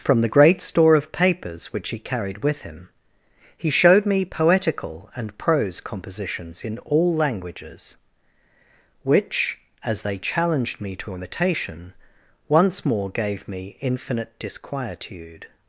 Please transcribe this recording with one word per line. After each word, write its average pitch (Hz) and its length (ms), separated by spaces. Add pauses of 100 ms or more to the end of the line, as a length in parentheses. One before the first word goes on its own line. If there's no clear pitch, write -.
From 117 180
the 113 80
great 156 340
store 160 320
of 147 180
papers 160 640
which 104 160
he 113 80
carried 101 440
with 147 200
him, 85 260 (720)
he 160 120
showed 190 360
me 196 180
poetical 160 880
and 113 220
prose 123 460
compositions 92 800
in 110 140
all 170 360
languages, 98 840 (1040)
which, - 560 (260)
as 107 160
they 101 180
challenged 160 640
me 98 160
to - 180
imitation, 90 760 (560)
once 175 380
more 101 240
gave 104 360
me 95 360
infinite 123 560
disquietude. 92 1080 (200)